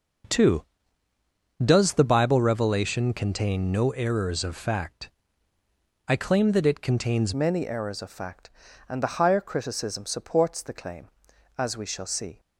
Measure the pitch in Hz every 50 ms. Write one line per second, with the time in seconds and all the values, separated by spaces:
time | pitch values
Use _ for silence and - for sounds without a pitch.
0 | _ _ _ _ - - - - 226 139 87 76 - _ _ _ _ _ _ _
1 | _ _ _ _ _ _ _ _ _ _ _ _ 127 113 160 196 202 180 - -
2 | 143 120 123 117 120 123 139 127 120 117 113 113 117 110 104 101 104 - - 120
3 | 120 123 117 - 107 104 95 - 110 101 95 92 95 92 92 104 120 131 131 131
4 | 120 117 117 110 98 90 87 87 - 90 85 - - 117 110 98 85 - _ _
5 | - - _ _ _ _ _ _ _ _ _ _ _ _ _ _ _ _ _ _
6 | _ - 131 135 - - 185 196 214 214 202 202 156 147 143 - - - 123 117
7 | - 117 117 117 113 98 98 135 147 165 180 175 - - 117 117 107 104 98 -
8 | 95 92 - - 98 92 92 _ _ - _ _ - - - - - - 127 127
9 | 120 117 - - 170 175 190 202 - - - 147 - 127 110 - - 107 98 101
10 | 104 - - 120 _ - - 165 165 165 - - - - - - - 92 87 80
11 | - - _ _ _ _ _ _ _ _ _ - 131 117 110 113 104 - - -
12 | 95 - - - 113 87 78 _ _ _ _